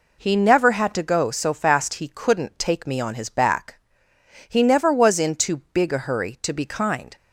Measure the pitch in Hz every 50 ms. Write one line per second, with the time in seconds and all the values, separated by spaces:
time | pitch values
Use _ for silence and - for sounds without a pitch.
0 | _ _ _ _ - 202 196 202 196 208 240 269 247 247 226 202 214 202 - 185
1 | 160 - 175 170 143 113 123 - - 156 151 - - 160 147 143 - - - -
2 | 156 135 _ - - - 233 185 139 - _ _ - - 170 170 - 139 135 127
3 | 120 113 110 123 110 - _ - 127 113 87 - - - - _ _ _ _ _
4 | _ _ _ _ _ _ _ - - _ - 233 240 240 262 285 320 330 294 247
5 | 233 220 185 170 160 156 156 - - - 170 139 _ _ _ 175 180 165 139 131
6 | 123 139 131 113 92 95 127 _ - - 147 147 143 _ - - 214 214 170 120
7 | 80 - - _ _ _